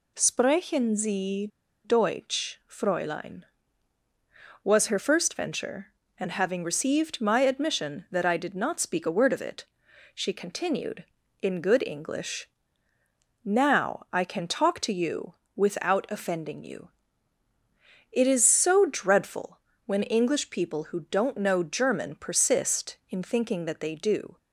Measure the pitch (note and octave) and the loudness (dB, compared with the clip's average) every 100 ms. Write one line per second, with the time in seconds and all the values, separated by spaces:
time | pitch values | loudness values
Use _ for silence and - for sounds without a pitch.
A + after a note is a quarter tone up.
0 | _ - - - B3+ D#4+ - D4+ A#3 G#3 | _ 0 0 4 4 4 0 -2 0 0
1 | G#3+ G3 F#3+ G3 G#3 _ _ _ - A#3 | -2 -2 -4 -4 -6 _ _ _ 0 2
2 | F#3+ - - - - - _ - G#3 D#3+ | 2 -2 -6 -6 -6 -12 _ -4 -2 -2
3 | D#3 D3+ - F3+ - _ _ _ _ _ | -4 -8 -10 -16 -18 _ _ _ _ _
4 | _ _ _ - - - - G#3+ G#3+ G3 | _ _ _ -20 -20 -8 4 4 4 0
5 | - D#4 - - D#3+ D#3 - - G3 _ | 2 2 2 -4 -6 -6 -8 -10 -16 _
6 | _ _ F3+ F3 F3+ F3+ E3+ - C4 D4 | _ _ -8 -2 -2 -2 -4 -2 0 0
7 | D#4 - G#3 A#3 C4+ C4 D#4 - D3+ D3 | -2 -2 0 2 2 0 -2 -2 -6 -8
8 | - F3+ F3 E3+ F3 F#3 B3+ E4+ - E3 | -6 0 0 0 -4 -4 -4 -4 -4 -2
9 | D#3+ E3+ C4 F3+ - - - _ _ - | 0 2 2 2 -6 -10 -20 _ _ -20
10 | - - - F#3 F3 - F4 C4 - - | -20 -6 -6 -6 -10 -6 -2 -2 -4 -10
11 | - _ _ _ G3 F3+ F3+ B3+ - D3+ | -16 _ _ _ -2 0 2 2 2 -8
12 | D#3+ - - - - _ _ _ _ _ | -8 -8 -6 -10 -12 _ _ _ _ _
13 | _ _ _ _ G3+ G#3+ C#4+ G#3+ D#2+ - | _ _ _ _ -2 2 4 4 2 -6
14 | - F#3 F#3 G3+ E3+ - D#4+ E4+ - F3+ | -4 -2 -2 -4 -6 2 2 2 -4 -2
15 | E3 - - _ _ - G3+ - F3 G3 | -2 -4 -8 _ _ 2 2 2 2 2
16 | - G#3 - E3+ D3+ D3 - A1+ - _ | 0 -8 -4 -4 -6 -10 -12 -16 -18 _
17 | _ _ _ _ _ _ _ _ _ - | _ _ _ _ _ _ _ _ _ -20
18 | _ - B3+ C4 - - F4+ F#4+ F4+ - | _ 2 4 6 6 6 6 6 4 2
19 | F#3 G3 - - - _ _ _ - G3 | 4 4 4 -10 -12 _ _ _ -2 -2
20 | - A3 A#3+ C#4+ - - F3 D3+ D#3 F3 | 2 2 2 0 -2 -4 -4 -4 -6 -8
21 | D3+ G3 C4 G#3 G3 F#3 E3 - C4 G3+ | -2 0 0 0 0 0 0 0 0 0
22 | - - - - - A#3 - - - - | -4 -8 -4 0 2 2 2 -4 -4 -16
23 | _ F#3+ F3+ A#3 A3+ F#3 E3 D#3 D#3 D3+ | _ -8 -2 -2 0 -2 -4 -4 -6 -2
24 | G#3+ F#3 - - _ | 0 0 -2 -18 _